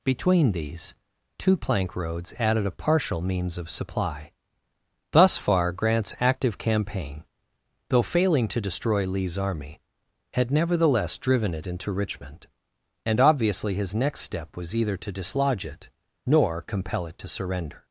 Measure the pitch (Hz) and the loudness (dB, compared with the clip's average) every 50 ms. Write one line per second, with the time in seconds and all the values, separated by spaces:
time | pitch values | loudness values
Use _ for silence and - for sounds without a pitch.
0 | _ 135 131 - - 185 185 175 156 117 90 87 76 73 80 82 - - - _ | _ 0 -2 2 2 2 4 6 4 4 2 0 -4 -6 -8 -8 -10 -10 -12 _
1 | _ _ _ _ _ _ _ - - 190 190 - - - 120 98 95 90 - 95 | _ _ _ _ _ _ _ -2 2 2 2 2 2 0 0 0 0 -2 -2 -4
2 | 85 82 85 85 87 - - - 117 110 110 113 101 98 - - - - 156 151 | -4 -4 -4 -4 -6 -8 -4 0 0 2 2 2 0 -2 -4 -2 0 2 2 2
3 | - - 98 82 87 92 92 90 90 90 82 87 85 - - - - - - 113 | 2 -2 -2 -2 0 0 0 0 -2 -2 -4 -6 -4 -4 -2 -2 -4 -4 -2 -2
4 | 98 85 73 73 76 - _ _ _ _ _ _ _ _ _ _ _ _ _ _ | -2 -2 -4 -8 -14 -16 _ _ _ _ _ _ _ _ _ _ _ _ _ _
5 | _ _ - 151 180 185 - - - - 98 90 87 87 87 90 110 113 113 113 | _ _ 6 6 8 8 4 0 2 2 2 4 2 0 -2 0 0 2 2 2
6 | 110 - - - 123 127 131 _ - 120 101 - - 113 110 107 104 - - 95 | 0 -2 -2 0 0 0 2 _ 0 -2 -2 -2 -2 0 0 0 0 -2 -4 -6
7 | 82 73 71 71 - _ _ _ _ _ _ _ _ _ _ _ _ _ 131 123 | -6 -6 -10 -12 -14 _ _ _ _ _ _ _ _ _ _ _ _ _ 2 2
8 | 117 - - 175 185 190 170 131 117 104 - 120 98 98 - - - 117 107 101 | 2 2 0 2 2 4 2 2 2 0 -2 -2 -2 -2 -4 -2 0 0 2 2
9 | 95 92 92 98 95 90 85 98 98 98 90 78 69 73 73 _ _ _ _ _ | 0 0 0 0 -2 -2 -2 -2 -2 -2 -2 -4 -8 -10 -14 _ _ _ _ _
10 | _ _ _ _ _ _ - 123 127 117 139 151 170 165 175 160 165 156 131 107 | _ _ _ _ _ _ -2 -2 0 2 2 0 2 0 2 2 4 4 4 2
11 | 90 85 - - - 131 131 123 110 98 85 80 78 90 87 87 - 107 95 95 | 2 0 -4 -4 0 0 2 2 2 -2 -2 -4 -4 -6 -6 -4 -4 -4 -2 -2
12 | 101 - - - - 69 73 - - _ _ _ _ _ _ _ _ _ _ _ | -2 -4 -4 -10 -10 -14 -14 -16 -20 _ _ _ _ _ _ _ _ _ _ _
13 | _ 113 110 110 127 147 156 135 113 107 98 - - 104 95 98 101 87 95 110 | _ -2 2 4 4 4 4 4 2 0 0 0 -2 -2 -2 -2 -2 -2 -2 0
14 | 127 147 - - - - - 85 80 - - 87 90 85 104 117 113 104 98 87 | -2 -2 -2 -4 -6 -4 -4 -8 -8 -8 -10 -8 -6 -4 -2 0 0 0 -2 -4
15 | - 104 87 92 87 - - 139 139 139 127 98 - 76 73 - - - _ _ | -6 -8 -6 -4 -6 -2 -2 0 0 0 0 -2 -4 -10 -10 -12 -18 -20 _ _
16 | _ _ _ _ _ 120 147 160 117 87 82 85 - - - 98 90 - - 98 | _ _ _ _ _ 2 4 4 4 2 0 -4 -6 -4 -4 -4 -2 -2 -2 -4
17 | 90 80 - - - - - - 98 90 92 90 85 73 - - _ _ | -4 -6 -10 -10 -6 -4 -4 -2 -2 -2 -2 -2 -2 -4 -8 -14 _ _